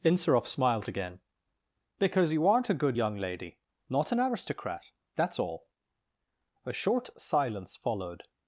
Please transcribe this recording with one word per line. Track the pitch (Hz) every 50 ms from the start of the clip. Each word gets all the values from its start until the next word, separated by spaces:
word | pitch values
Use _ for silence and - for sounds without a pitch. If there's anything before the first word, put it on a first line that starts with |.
| -
Insarov | 160 180 180 - 170 135 117 -
smiled | - - - 131 127 117 110 - -
again. | 90 98 92 90 92 92 _ _ _ _ _ _ _ _ _ _ _ _ _ _ _ _
'Because | 196 190 - 190 180 151 160
you | 151 156
aren't | 190 214 247 240 -
a | 185
good | 131 151 139 123
young | 113 113 107 104
lady, | 101 98 92 90 87 92 85 _ _ _ _ _ _ _ _
not | 127 139 151 -
an | 233 240
aristocrat... | 254 262 247 - - - 175 - - - 87 - - - _ _ _ _ _
that's | - 165 185 - -
all.' | 104 85 82 - _ _ _ _ _ _ _ _ _ _ _ _ _ _ _ _ _ _ _ _ _
A | 127
short | 120 - - 190 233 254 247 - _
silence | - - - - 147 139 123 107 101 92 - -
followed. | - _ 127 110 101 92 87 87 85 - _ _ _ _